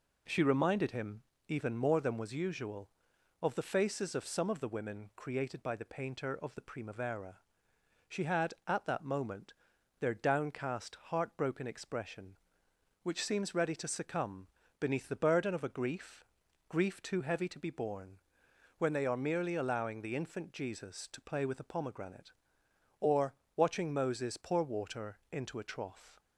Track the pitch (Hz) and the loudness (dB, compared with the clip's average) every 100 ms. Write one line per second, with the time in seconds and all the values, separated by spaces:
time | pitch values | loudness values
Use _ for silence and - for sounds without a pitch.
0 | _ _ - - 143 135 160 202 156 123 | _ _ -2 4 6 6 6 4 2 0
1 | 107 107 _ _ - 151 127 117 135 160 | -4 -8 _ _ -4 -2 0 2 4 4
2 | 131 113 110 131 185 165 110 104 101 _ | 4 0 -4 -4 -4 -4 -6 -6 -12 _
3 | _ _ _ _ 160 151 - 190 202 - | _ _ _ _ 0 0 2 2 2 0
4 | 196 135 - - 180 180 123 110 104 104 | -2 -2 -2 0 0 0 -2 -2 -4 -8
5 | 104 - - 127 135 135 131 113 110 - | -12 -12 -4 -2 -2 -4 -4 -4 -6 -6
6 | 131 131 135 135 143 - - 135 107 104 | -6 -4 -4 -4 -6 -8 -10 -10 -8 -4
7 | 123 110 95 95 _ _ _ _ _ _ | -2 -2 -6 -14 _ _ _ _ _ _
8 | _ - 156 175 165 - - 196 - 127 | _ -2 2 2 2 -2 -2 0 0 -2
9 | 139 139 120 101 - - _ _ _ _ | 0 -2 -2 -6 -12 -20 _ _ _ _
10 | 135 110 139 139 151 - 139 120 - - | 0 2 4 4 2 -4 -4 -4 -6 -16
11 | - 165 170 - 139 - 127 - - 123 | -4 -2 -2 0 -2 0 -8 -8 -6 -6
12 | 107 - 95 98 _ _ _ _ _ _ | -6 -12 -16 -20 _ _ _ _ _ _
13 | 180 170 - 208 196 180 170 156 - - | -4 -2 0 0 2 2 2 0 -4 -4
14 | 165 175 117 95 92 _ _ _ 151 135 | -2 0 0 -4 -14 _ _ _ 2 2
15 | - 160 156 170 196 175 139 - 123 170 | 0 4 6 6 4 -2 -2 0 -2 -2
16 | - - _ _ _ _ _ 160 190 - | -10 -20 _ _ _ _ _ 2 2 0
17 | - 190 139 170 180 151 170 139 113 98 | -2 0 2 0 -2 -4 -6 -2 -4 -4
18 | 95 95 _ _ _ _ - _ 165 147 | -10 -18 _ _ _ _ -20 _ 2 4
19 | 135 123 143 165 175 170 127 120 113 110 | 2 2 2 2 2 0 2 2 0 -2
20 | 110 127 165 185 165 - 131 107 98 - | -2 -2 -2 -6 -8 -4 -4 -4 -10 -10
21 | - - - 147 139 127 - 170 139 107 | -12 -14 -6 -2 0 -2 -4 -4 -4 -6
22 | 95 95 - _ _ _ _ _ _ _ | -10 -12 -20 _ _ _ _ _ _ _
23 | 151 143 139 _ _ - 165 - 165 143 | 4 4 4 _ _ 4 4 4 0 2
24 | 131 120 123 - - 175 151 107 101 120 | 2 0 -4 -6 0 0 2 -2 -4 -6
25 | 104 104 _ 156 123 120 104 - 98 - | -8 -10 _ -6 -6 -8 -8 -6 -8 -10
26 | - - _ | -20 -20 _